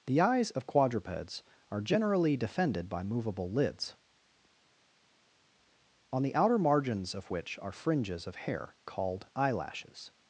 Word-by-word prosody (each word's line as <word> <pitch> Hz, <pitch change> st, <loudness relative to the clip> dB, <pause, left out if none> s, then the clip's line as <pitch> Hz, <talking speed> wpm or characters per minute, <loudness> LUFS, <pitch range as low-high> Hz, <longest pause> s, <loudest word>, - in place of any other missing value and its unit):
The 135 Hz, +4 st, +4 dB
eyes 235 Hz, +5 st, +5 dB
of 130 Hz, -3 st, -5 dB
quadrupeds 130 Hz, -7 st, +1 dB, 0.3 s
are 105 Hz, 0 st, -3 dB
generally 185 Hz, -, +3 dB
defended 115 Hz, -, -1 dB
by 90 Hz, 0 st, -4 dB
movable 100 Hz, -4 st, -3 dB
lids, 140 Hz, +5 st, 0 dB, 2.2 s
on 130 Hz, +1 st, 0 dB
the 135 Hz, -, -1 dB
outer 225 Hz, +3 st, +6 dB
margins 130 Hz, -, +2 dB
of 100 Hz, -1 st, -10 dB
which 85 Hz, -3 st, -5 dB
are 100 Hz, -1 st, -8 dB
fringes 110 Hz, -, -1 dB
of -, -, -9 dB
hair, -, -, -6 dB
called 95 Hz, 0 st, -4 dB
eyelashes. 130 Hz, -, -2 dB
125 Hz, 130 wpm, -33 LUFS, 95-150 Hz, 2.2 s, outer